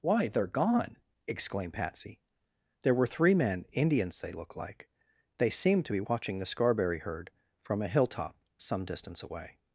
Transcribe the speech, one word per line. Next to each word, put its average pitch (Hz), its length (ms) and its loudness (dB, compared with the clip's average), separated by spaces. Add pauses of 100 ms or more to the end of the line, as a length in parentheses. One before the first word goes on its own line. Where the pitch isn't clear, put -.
"Why, 185 260 2
they're 104 200 0
gone!" 202 500 0 (300)
exclaimed - 460 -2
Patsy. - 460 -6 (640)
"There 127 100 6
were 127 140 4
three 170 280 4
men. 104 380 2
Indians, 127 480 2
they 85 120 -8
looked 82 240 -10
like. - 340 -10 (480)
They 117 120 2
seemed 185 360 2
to - 80 -2
be 98 100 0
watching 107 360 -2
the 95 80 -4
Scarberry 104 540 2
herd 85 300 -10 (300)
from 104 200 -4
a 104 80 -4
hilltop 98 500 0 (200)
some 95 260 -4
distance 87 380 -8
away." 80 360 -12 (160)